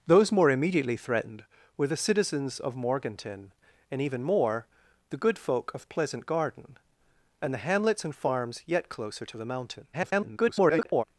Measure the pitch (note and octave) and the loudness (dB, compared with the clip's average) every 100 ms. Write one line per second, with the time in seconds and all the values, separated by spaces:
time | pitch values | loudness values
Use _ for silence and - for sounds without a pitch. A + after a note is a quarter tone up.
0 | - F3+ G#3+ G3+ D#3 C3 E3 F3 B2+ A#2 | 8 6 8 6 6 4 2 0 0 -4
1 | - A#2 - G#2+ - _ _ - C#3+ D#3 | -2 -2 -2 -14 -20 _ _ -4 -2 0
2 | - G#3 F#3+ D3 C3+ - C#3 B2+ A#2+ C3+ | 0 2 2 -2 -4 -4 -6 -4 -2 -2
3 | A#2+ G#2 A2 G2 G2 _ _ _ _ C3 | -4 -8 -10 -12 -14 _ _ _ _ -4
4 | C#3+ B2+ C#3 G3+ A#2 A2+ - _ _ _ | -4 -2 0 2 2 0 -6 _ _ _
5 | _ C#3 A3 G#3 - B2 - B2+ - - | _ 0 0 0 -2 -2 -2 -12 -8 -2
6 | D3+ B2 - D#3+ D3 - - - _ _ | -2 -4 -4 -2 -2 -6 -20 -20 _ _
7 | _ _ _ _ C#3+ B2+ D3+ G3+ G#3+ G#3 | _ _ _ _ -6 -4 0 2 2 0
8 | D#3+ - C#3+ B2+ A#2+ A#2 - E3+ - - | -6 -2 0 0 -2 -8 -2 -2 -2 -8
9 | G#2+ - A2 A2 A2+ B2+ A#2+ - - C#3 | -8 -8 -12 -10 -6 -6 -8 -14 -10 -6
10 | F#3 G3 A#2 G#2+ A#3 - F3 D#3+ - C3+ | -2 -2 -2 0 0 6 6 6 2 0
11 | A2+ | 0